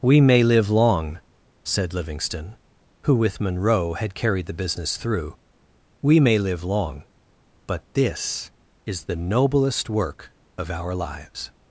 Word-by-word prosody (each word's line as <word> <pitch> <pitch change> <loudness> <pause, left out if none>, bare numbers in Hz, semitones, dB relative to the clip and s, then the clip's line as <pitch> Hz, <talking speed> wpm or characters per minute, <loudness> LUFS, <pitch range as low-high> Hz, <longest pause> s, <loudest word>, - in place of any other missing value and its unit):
"We 135 +4 +8
may 130 -3 +8
live 115 -3 +4
long," 95 -8 +2 0.4
said 95 -4 -1
Livingston, 80 +3 -5 0.5
who 145 - +4
with 115 -5 +1
Monroe 95 -2 0
had 100 +2 -5
carried 95 -7 -1
the 85 - -7
business 85 -3 -2
through, - - -4 0.6
"we 155 +3 +6
may 120 -7 +5
live 90 -4 -3
long, 90 -6 -3 0.6
but - - -5
this - - -1 0.4
is 85 -5 -5
the 85 +1 -5
noblest 130 +6 +1
work 110 -3 -4 0.2
of 90 - -6
our 85 +2 -5
lives. 90 -1 -8
100 Hz, 140 wpm, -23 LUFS, 85-115 Hz, 0.6 s, We